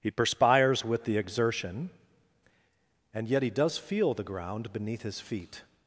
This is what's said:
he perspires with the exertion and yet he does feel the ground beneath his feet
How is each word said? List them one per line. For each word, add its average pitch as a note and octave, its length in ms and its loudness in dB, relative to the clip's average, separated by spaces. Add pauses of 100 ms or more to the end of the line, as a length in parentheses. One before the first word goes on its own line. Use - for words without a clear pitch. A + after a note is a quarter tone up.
he G#2+ 100 -2
perspires C3 720 4
with A#2 220 -2
the G#2+ 120 2
exertion A2+ 720 -2 (1200)
and A2 140 -6
yet C3+ 160 2
he A#2+ 80 0
does D3 260 0
feel G3 380 0
the G2+ 100 -4
ground G2 480 -6
beneath G#2+ 320 -6
his G#2 180 -8
feet - 440 -10 (220)